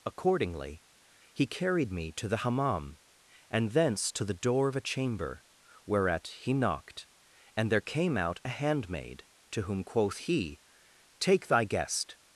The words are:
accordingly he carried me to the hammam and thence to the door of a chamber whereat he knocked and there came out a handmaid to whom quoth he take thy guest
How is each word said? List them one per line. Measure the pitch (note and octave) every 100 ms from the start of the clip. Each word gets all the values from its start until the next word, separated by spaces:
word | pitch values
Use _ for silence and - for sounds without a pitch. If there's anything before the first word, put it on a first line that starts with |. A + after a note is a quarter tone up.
accordingly | - - F#3 F#3 G2 E2 C#2+ D#2+ _ _ _ - -
he | - C#3
carried | - F#3 F3+ A#2
me | F2+ D#2+
to | - G2+
the | G#2
hammam | B2 B2 C#3 F2+ C#2+ D#2 _ _ _ - -
and | A2 A2+
thence | C3 D#3+ G2+ -
to | -
the | G2+
door | F2+ B2 B2+ C3+
of |
a | C3
chamber | - - C3 A2 C#2+ B1+ - _ - -
whereat | - G#2 F#2+ E2 -
he | - -
knocked | C3+ A2+ D2 - - - _ _ - -
and | - A2
there | G#2
came | - D3 F3+ A#2
out | E2+ F2+
a | B2
handmaid | A2+ C#3+ D3+ F#2 E2+ A#1+ C2 - _ _
to | A#2
whom | F#2+ G2
quoth | F#2 A#2 G2+ -
he | - F3 E2 D2+ - - - - _ _
take | - F#3+ -
thy | A#2+
guest | G#2+ F#2+ D2 - - - _